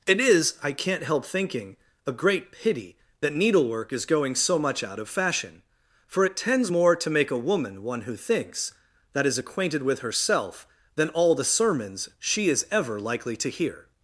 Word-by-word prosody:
It 190 +2 +6
is, 240 -11 +6
I 145 - 0
can't 185 +6 -2
help 150 -3 -1
thinking, 130 - -4 0.3
a - - 0
great 190 +1 0
pity 210 - -3 0.2
that 150 0 0
needlework 135 - +2
is 125 - -3
going 145 -5 +1
so 175 +6 +3
much 145 -4 -1
out 95 - -9
of 110 -1 -8
fashion; - - -1 0.5
for 190 +1 +2
it 190 0 +1
tends 250 -2 +1
more 175 0 +5
to 170 -1 -3
make 150 -2 +2
a - - -1
woman 120 - -2
one 120 0 -6
who 120 0 -8
thinks, - - -2 0.4
that 140 0 +1
is 130 -2 +2
acquainted 155 +2 -3
with 135 0 0
herself 115 -3 0 0.3
than 155 +1 +2
all 165 0 +4
the - - -3
sermons 115 - +1
she 210 -3 +1
is - - +2
ever 180 - 0
likely 115 +1 -5
to - - -2
hear. - - -5
150 Hz, 190 wpm, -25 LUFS, 120-185 Hz, 0.5 s, It